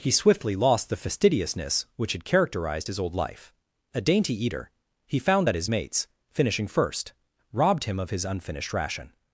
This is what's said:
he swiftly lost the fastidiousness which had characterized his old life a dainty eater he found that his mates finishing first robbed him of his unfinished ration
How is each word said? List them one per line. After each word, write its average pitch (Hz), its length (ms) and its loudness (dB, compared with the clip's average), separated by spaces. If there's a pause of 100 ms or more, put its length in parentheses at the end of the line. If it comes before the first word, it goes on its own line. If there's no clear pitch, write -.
he 139 80 -2
swiftly 123 460 4
lost 117 340 2
the 110 80 -2
fastidiousness 98 880 0 (100)
which 113 180 -2
had 87 120 -8
characterized 85 640 0
his 98 100 -6
old 87 160 -2
life - 380 -4 (420)
a - 60 -2
dainty 160 340 2
eater 101 360 -4 (360)
he 135 140 -2
found 190 260 2
that 117 120 2
his 87 160 -2
mates 104 400 -2 (200)
finishing 110 380 0
first - 460 -4 (400)
robbed 156 320 0
him 95 160 -4
of 90 100 -6
his 92 140 -4
unfinished 90 480 -8
ration 78 400 -6 (200)